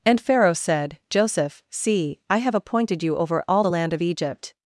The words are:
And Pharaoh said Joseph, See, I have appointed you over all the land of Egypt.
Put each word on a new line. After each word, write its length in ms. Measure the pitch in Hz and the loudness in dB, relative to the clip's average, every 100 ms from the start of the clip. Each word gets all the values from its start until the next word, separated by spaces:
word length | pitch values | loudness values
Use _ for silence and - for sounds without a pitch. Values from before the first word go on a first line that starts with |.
And 140 | 220 240 | 2 2
Pharaoh 340 | - 262 190 | 2 4 4
said 440 | 170 - 156 147 - _ | 2 -2 -2 -2 -10 _
Joseph, 520 | 196 220 - 147 - _ | 0 0 0 -4 -6 _
See, 500 | - 226 208 151 151 _ | -4 0 0 -2 -8 _
I 100 | 208 | -2
have 160 | 254 | 0
appointed 480 | 220 - 233 233 170 | -2 -2 -2 -2 -2
you 140 | 160 151 | -2 0
over 260 | 165 165 - | 0 -2 0
all 160 | 196 | 2
the 100 | 196 | 2
land 260 | 170 165 | 0 -2
of 100 | 160 | -2
Egypt. 520 | 170 165 147 120 - _ _ | -2 -2 -4 -6 -16 _ _